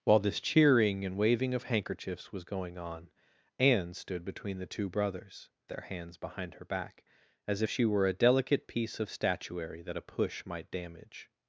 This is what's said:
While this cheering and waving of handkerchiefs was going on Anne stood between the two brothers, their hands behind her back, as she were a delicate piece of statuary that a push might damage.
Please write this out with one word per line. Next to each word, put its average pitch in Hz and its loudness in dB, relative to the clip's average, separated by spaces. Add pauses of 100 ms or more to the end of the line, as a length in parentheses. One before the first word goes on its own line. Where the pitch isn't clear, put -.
While 107 6
this 98 0
cheering 113 6
and 92 -4
waving 117 2
of 123 -4
handkerchiefs - -4
was 92 -8
going 90 -6
on 85 -10 (480)
Anne 104 2
stood 90 -6
between 95 -6
the 92 -6
two 101 -4
brothers, 98 -4 (140)
their - -10
hands 85 -8
behind 87 -8
her - -16
back, - -6 (440)
as 104 0
she - 0
were 101 4
a 92 2
delicate 131 4
piece - -4
of 107 -4
statuary 87 -4
that 87 -6
a 85 -4
push - -4
might 85 -8
damage. 87 -10 (200)